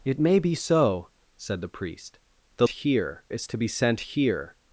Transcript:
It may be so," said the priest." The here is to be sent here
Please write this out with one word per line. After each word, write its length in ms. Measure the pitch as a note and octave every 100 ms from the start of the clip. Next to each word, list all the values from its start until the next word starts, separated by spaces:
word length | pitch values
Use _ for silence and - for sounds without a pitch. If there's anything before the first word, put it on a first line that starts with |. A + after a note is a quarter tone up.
It 160 | C3+ C3+
may 200 | D#3 G3
be 160 | E3+
so," 540 | E3 - D#3+ B2+ F#2 - _ _ _
said 240 | - F#2+
the 60 | F2
priest." 520 | - F2+ - - _ _ _ _ -
The 100 | A#2+
here 540 | - D3 B2+ D#2 - _
is 200 | B2 -
to 100 | A2
be 100 | A2+
sent 320 | - A#2+ A2+
here 540 | - - C3 E2+ D2 _ _